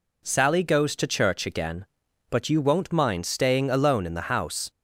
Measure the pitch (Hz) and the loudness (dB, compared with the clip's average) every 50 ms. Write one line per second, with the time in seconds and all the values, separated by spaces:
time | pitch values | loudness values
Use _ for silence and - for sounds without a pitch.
0 | _ _ _ _ _ - - 135 131 143 160 180 180 160 165 147 151 143 - - | _ _ _ _ _ -4 0 2 2 4 4 2 2 2 2 2 2 0 0 -2
1 | - 139 - - 120 98 87 - - 101 - - 80 80 82 87 95 _ _ _ | -4 -2 0 2 2 2 2 0 -6 -6 -4 -4 -4 -4 -6 -8 -10 _ _ _
2 | _ _ _ _ _ _ - 120 - - 151 156 135 139 147 185 - - 170 165 | _ _ _ _ _ _ -4 -2 0 0 0 2 2 2 2 0 0 -2 0 0
3 | 147 120 95 85 87 - - - 135 127 127 131 135 135 123 135 139 147 135 107 | 2 2 0 -2 -4 -6 -2 0 2 2 2 2 0 0 0 2 2 2 2 2
4 | 90 85 85 85 - - 127 113 87 76 - - - - _ _ | -2 -4 -6 -6 -4 -2 -2 -2 -2 -4 -6 -8 -8 -10 _ _